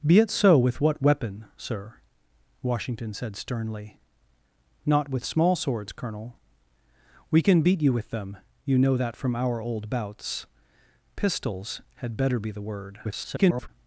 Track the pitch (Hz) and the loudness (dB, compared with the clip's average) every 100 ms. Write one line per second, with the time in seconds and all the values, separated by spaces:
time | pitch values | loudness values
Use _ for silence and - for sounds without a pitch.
0 | 147 185 226 - 202 147 123 - 151 147 | 6 6 4 4 6 6 4 2 0 2
1 | 139 147 110 101 110 _ - 107 107 - | 2 2 -2 -8 -16 _ -8 -8 -8 -20
2 | _ _ _ _ _ _ 123 120 - 113 | _ _ _ _ _ _ -4 -2 -4 -6
3 | 110 104 117 101 - 120 110 107 104 - | -6 -6 -8 -8 -6 -4 -4 -6 -10 -18
4 | _ _ _ _ _ _ _ _ 147 147 | _ _ _ _ _ _ _ _ 2 2
5 | 139 127 - 160 170 180 - 117 104 - | 2 -4 -2 2 2 2 -2 -4 -6 -10
6 | 120 107 117 - _ _ _ _ _ _ | -8 -8 -12 -14 _ _ _ _ _ _
7 | _ _ _ 160 202 175 156 185 147 120 | _ _ _ 4 6 6 4 4 2 2
8 | - 113 95 98 _ _ - 131 131 127 | -2 -6 -6 -12 _ _ 0 2 4 2
9 | 120 - 127 120 127 117 110 113 104 123 | -2 -4 -4 -2 -2 -2 -4 -6 -4 -6
10 | 104 - - - - _ _ _ _ _ | -6 -10 -10 -10 -12 _ _ _ _ _
11 | _ - 202 - 123 95 101 - _ _ | _ -4 -2 -2 -6 -6 -10 -14 _ _
12 | 120 110 135 123 104 104 104 101 98 101 | -8 -2 0 0 -4 -6 -8 -8 -10 -8
13 | 107 - - - 185 202 - _ | -8 -8 -10 2 2 2 -6 _